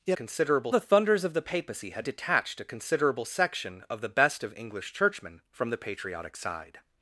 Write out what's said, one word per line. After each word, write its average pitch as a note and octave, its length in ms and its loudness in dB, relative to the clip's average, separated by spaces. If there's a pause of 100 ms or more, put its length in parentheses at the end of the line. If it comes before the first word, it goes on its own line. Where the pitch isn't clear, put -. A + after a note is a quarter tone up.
Yet F#3 120 2
considerable D3 600 2
the A#3+ 100 4
thunders G#3 440 4
of D#3+ 100 -2
the D#3+ 80 2
papacy A#2 480 -6
had A2 160 -8
detached - 560 -2
a G#2 40 -8
considerable B2+ 600 0
section F#2 640 -2
of A2 100 -6
the A2 80 -4
best C#3 340 4
of G#2+ 140 -8
English G#2 380 -10
Churchmen G2+ 560 0
from A#2+ 200 -2
the A#2 80 -2
patriotic F2+ 580 -8
side. E2 440 -8 (220)